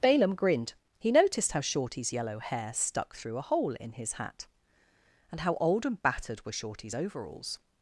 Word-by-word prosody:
Balaam 260 -8 +7
grinned. 170 -12 +2 0.3
He 225 - +1
noticed 310 - +7
how 150 - 0
Shorty's 130 -4 -1
yellow 115 -3 -4
hair 110 0 -5
stuck - - 0
through 115 +1 -7
a 135 - -4
hole 315 - +1
in 115 0 -11
his 115 -2 -4
hat, - - -9 0.8
and 165 - -8
how 170 -1 +2
old 180 - +3
and 240 -9 -2
battered 110 -2 -1
were 105 - -8
Shorty's 110 0 -6
overalls. 180 +7 -6
140 Hz, 175 wpm, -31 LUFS, -, 0.8 s, Balaam